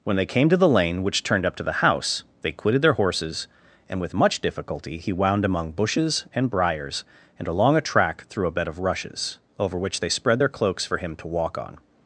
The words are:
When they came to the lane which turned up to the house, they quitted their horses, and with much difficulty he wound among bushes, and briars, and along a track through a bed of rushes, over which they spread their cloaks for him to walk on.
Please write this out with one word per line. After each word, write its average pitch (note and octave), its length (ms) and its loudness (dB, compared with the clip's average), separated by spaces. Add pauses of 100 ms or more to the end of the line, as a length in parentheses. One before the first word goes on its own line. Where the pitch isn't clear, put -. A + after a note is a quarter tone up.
When G#2+ 120 0
they F#2+ 100 2
came C3 240 4
to F#3 80 6
the F3+ 120 6
lane F2+ 340 2
which - 180 0
turned F#2 240 0
up F2+ 120 0
to - 60 -8
the D#2+ 200 -2
house, F#2 400 0 (180)
they - 100 -2
quitted A#2+ 300 0
their D3+ 160 4
horses, E2+ 500 -2 (400)
and F#2+ 140 -4
with F2 140 -6
much B2+ 260 2
difficulty D2+ 580 -6
he F2 140 -6
wound F#2+ 320 2
among E2+ 280 0
bushes, D3 640 -2
and B2+ 160 0
briars, E2+ 540 -2 (340)
and - 120 -6
along G#2+ 260 4
a D#3 60 2
track F2+ 480 2
through F#2 180 -2
a E2 40 0
bed E2+ 180 -2
of D#2 100 -10
rushes, - 600 -4 (200)
over F#2 180 -2
which F#2+ 220 -4
they F2 100 -2
spread A#2+ 300 2
their C3+ 160 2
cloaks G2 320 0
for F#2 140 -4
him E2 160 -6
to - 120 -14
walk E2 300 -2
on. G1+ 220 -12 (260)